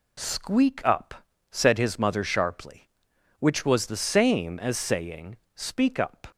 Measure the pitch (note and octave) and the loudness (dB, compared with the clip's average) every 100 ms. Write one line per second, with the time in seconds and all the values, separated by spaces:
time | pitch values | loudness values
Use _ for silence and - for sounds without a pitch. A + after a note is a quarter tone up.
0 | _ - - - - G#3+ C4+ C4+ - F#2 | _ -12 -8 -8 -2 2 2 2 0 0
1 | - - _ _ _ - B2+ A2+ A#2 G2+ | -2 -20 _ _ _ 2 4 4 0 2
2 | G#2 G#2 F#2+ G#2+ F2 - - - _ _ | 0 0 -2 0 -2 -4 -20 -20 _ _
3 | _ _ _ _ D3+ D3 C#3+ B2 - A2 | _ _ _ _ 0 0 2 0 0 -6
4 | - G3+ B3 E3+ E2+ F2 A#2+ A#2 - F#2 | 2 4 4 2 -2 -6 -4 -4 -2 -2
5 | E2+ D#2+ F2 A2+ _ - - - B3+ - | -4 -12 -14 -18 _ -12 -8 -2 -2 0
6 | - _ - | -4 _ -20